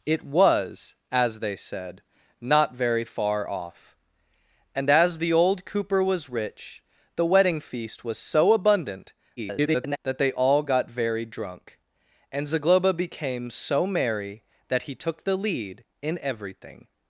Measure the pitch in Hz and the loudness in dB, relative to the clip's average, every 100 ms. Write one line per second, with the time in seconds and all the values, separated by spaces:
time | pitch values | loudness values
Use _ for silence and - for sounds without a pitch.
0 | - 156 139 147 190 113 92 95 - _ | -2 -4 0 4 4 4 -2 -8 -12 _
1 | _ 127 120 110 107 98 - 98 92 92 | _ 0 0 0 -6 -6 -8 -8 -10 -14
2 | _ _ _ _ 123 151 151 123 120 117 | _ _ _ _ 0 2 2 0 0 0
3 | 113 - 104 104 - 95 87 - - _ | -2 -2 -2 -2 -2 -6 -6 -14 -20 _
4 | _ _ _ _ _ _ _ - 139 147 | _ _ _ _ _ _ _ -2 4 4
5 | 175 160 165 165 175 196 - 202 202 196 | 4 0 2 4 4 2 -4 -6 0 0
6 | 190 185 143 120 110 - - - _ _ | 2 0 -2 -4 -4 -8 -18 -18 _ _
7 | _ - 170 190 185 160 - 123 113 - | _ -2 4 6 4 0 -6 -8 -6 -6
8 | 117 110 - 156 180 220 190 208 120 95 | -4 -2 2 4 6 6 4 2 0 -8
9 | - _ _ - 101 101 151 143 127 143 | -14 _ _ -10 -6 -2 0 0 -2 -6
10 | 131 131 139 - 131 143 147 127 - 120 | -6 -2 -2 2 2 2 2 0 0 -4
11 | 117 113 113 113 98 90 - _ _ _ | -2 -2 -6 -8 -10 -10 -18 _ _ _
12 | _ _ _ 143 147 156 143 185 185 170 | _ _ _ -6 -2 0 4 4 4 0
13 | 180 - 143 123 123 - - 147 190 185 | -6 -6 -6 -6 -6 -6 -2 0 0 -2
14 | 123 107 101 107 _ _ _ 127 - 127 | -2 -2 -6 -12 _ _ _ -4 -4 -6
15 | 165 156 - 190 208 151 98 98 _ _ | -6 -4 -4 -2 -2 -4 -6 -12 _ _
16 | 147 175 139 113 98 95 - 67 - _ | -6 -4 -6 -6 -10 -12 -18 -20 -20 _